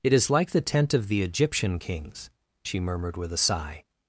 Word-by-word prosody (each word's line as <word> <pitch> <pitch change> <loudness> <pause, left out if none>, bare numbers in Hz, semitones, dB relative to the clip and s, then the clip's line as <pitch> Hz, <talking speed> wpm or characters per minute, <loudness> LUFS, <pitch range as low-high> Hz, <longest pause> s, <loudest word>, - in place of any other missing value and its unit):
It 130 +1 +3
is 135 0 +6
like 160 +5 +3
the 175 - +2
tent 145 -1 +1
of 100 -3 -1
the 105 -1 +1
Egyptian 95 - 0
kings,' 80 -2 -10 0.3
she 95 - -4
murmured 90 -1 -5
with 85 -1 -7
a - - -6
sigh. - - +1
95 Hz, 205 wpm, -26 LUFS, 85-140 Hz, 0.3 s, is